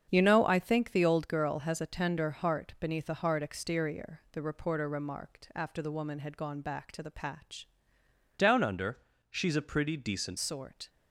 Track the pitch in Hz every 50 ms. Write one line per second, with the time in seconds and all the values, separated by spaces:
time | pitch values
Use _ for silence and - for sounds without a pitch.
0 | _ - - 180 185 202 214 220 - - 185 180 - - 233 240 233 - - 190
1 | 175 165 165 165 151 - 165 156 151 147 151 151 135 165 165 - 160 - - -
2 | 180 175 175 165 156 151 147 - - 170 160 143 - - - - - 160 160 160
3 | 151 - 156 - - 165 160 151 147 147 - - - - 170 165 160 151 156 -
4 | - - 160 - _ _ - 160 147 156 151 - - 175 160 151 151 147 147 143
5 | 147 147 139 - - - _ - - - - - 160 151 _ 170 151 151 151 156
6 | 151 151 147 147 139 151 147 - 156 147 143 143 143 151 139 139 - - - -
7 | 156 156 _ - - 143 147 156 - _ - - - _ _ _ _ _ _ _
8 | _ _ _ _ _ _ _ - 190 208 240 254 175 107 95 87 95 101 127 -
9 | _ _ _ _ _ _ - - - 180 143 151 143 - - 151 147 147 160 147
10 | 120 107 98 90 - - 90 - - - 160 135 131 - - _ - - _ _
11 | _ _